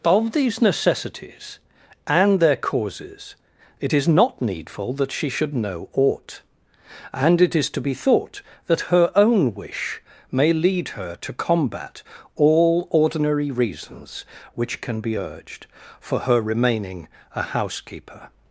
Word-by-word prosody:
Of 210 +7 +3
these 245 -6 0
necessities 205 -6 -1 0.5
and 190 +5 +4
their 160 -4 +5
causes, 105 -5 -6 0.4
it - - -3
is 145 +1 +2
not 185 +11 +4
needful 105 - -5
that 135 -1 -2
she 150 - -3
should 150 +2 -3
know 100 -9 -5
aught; 135 0 -1 0.7
and 170 +6 +3
it 180 -2 +4
is 150 - +2
to - - -5
be 140 -2 -2
thought 315 - +1 0.3
that 170 +1 -1
her 175 -1 +5
own 205 - +4
wish 100 - -7 0.3
may 145 +5 +3
lead 175 +2 0
her 85 -4 -9
to - - -9
combat 155 -1 -2 0.3
all 165 +3 +4
ordinary 150 -2 +1
reasons 120 -7 -5 0.3
which 120 +1 -4
can 110 -3 -5
be 110 0 -3
urged - - -9 0.3
for - - -4
her 120 -2 +2
remaining 110 -6 -2 0.3
a - - -2
housekeeper." - - -7
150 Hz, 135 wpm, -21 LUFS, 120-175 Hz, 0.7 s, their